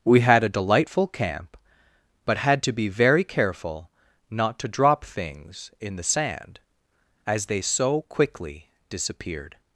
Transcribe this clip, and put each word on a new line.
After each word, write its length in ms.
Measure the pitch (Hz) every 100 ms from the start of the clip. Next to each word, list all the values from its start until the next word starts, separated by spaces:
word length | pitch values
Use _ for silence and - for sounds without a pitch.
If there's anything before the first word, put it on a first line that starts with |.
We 180 | - 120
had 220 | 120 117
a 60 | 110
delightful 580 | 101 95 110 - - 190
camp, 500 | - 95 73 87 - _ _ _ _ _ _
but 120 | - 107
had 260 | 143 143
to 80 | 135
be 160 | 117 107
very 360 | 98 120 156
careful 680 | 190 - 101 87 85 78 85 _ _ _ _
not 280 | 110 110 113
to 80 | 120
drop 360 | 104 139 147
things 680 | - - 82 73 80 92 - _
in 160 | 104
the 80 | 95
sand, 560 | - 151 147 78 - - _ _ _ _ _ _ -
as 180 | 107
they 160 | - 104
so 420 | - - 131 151
quickly 680 | - - 147 - 80 73 _ _ _
disappeared. 680 | 90 - - 92 78 71 - _